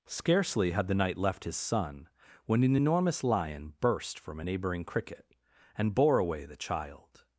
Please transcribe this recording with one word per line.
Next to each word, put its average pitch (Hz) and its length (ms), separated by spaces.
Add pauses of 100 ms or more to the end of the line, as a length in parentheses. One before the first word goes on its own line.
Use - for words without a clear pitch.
Scarcely 165 640
had 92 160
the 95 80
knight 95 220
left 95 280
his 82 120
son, 80 540 (360)
when 117 180
an 131 120
enormous 160 500
lion 78 560
burst - 380
from 78 220
a 85 60
neighboring 90 420
cricket - 500 (420)
and 107 180
bore 135 240
away 85 260
the 76 120
child. - 680 (140)